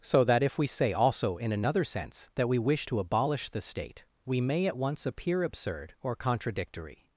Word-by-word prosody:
So 135 - +5
that 120 +1 +5
if 140 - +1
we 150 -3 +2
say - - +3
also 90 - +3
in 115 +2 -3
another 105 -1 +1
sense - - -3
that 125 -1 +1
we 125 - +3
wish 145 +5 +1
to 115 -5 -1
abolish 135 +9 0
the - - -6
State, - - -6 0.2
we 130 -1 0
may 145 +9 +1
at 190 - -1
once 135 +3 -2
appear 175 +7 -1
absurd 170 - -4
or 125 -2 -2
contradictory. 110 - -4
125 Hz, 200 wpm, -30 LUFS, 115-145 Hz, 0.2 s, So